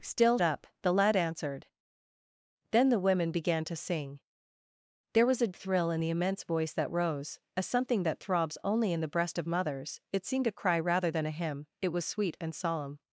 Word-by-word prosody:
"Still 235 +1 +4
up," 165 -4 +1 0.2
the 180 - +3
lad 200 +3 +5
answered. 165 -6 -1 1.0
"Then 245 +4 +6
the 240 -4 +4
women 185 -3 +2
began 165 -1 0
to 170 0 -5
sing. 145 -4 -5 0.9
There 230 +1 +6
was 260 -1 +3
a 225 -7 +1
thrill 185 -4 0
in 165 -1 0
the 165 - 0
immense 180 +4 -1
voice 160 -2 -1
that - - -1
rose; 160 -5 -2 0.2
a 185 - +1
something 245 -2 +1
that 160 -3 -1
throbs 170 -5 -1
only 215 0 +2
in 170 - 0
the 160 - -1
breast 170 +2 -1
of 165 - -3
mothers; 155 -5 -3
it 195 -1 -2
seemed 260 -1 0
a 225 - +2
cry 175 -4 +1
rather 175 0 +2
than 160 -1 -1
a 155 - -2
hymn; 150 -2 -5
it 185 -3 0
was 175 -1 -1
sweet 205 -6 -2
and 160 -1 -4
solemn. 155 -5 -4
170 Hz, 200 wpm, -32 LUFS, 160-195 Hz, 1.0 s, Then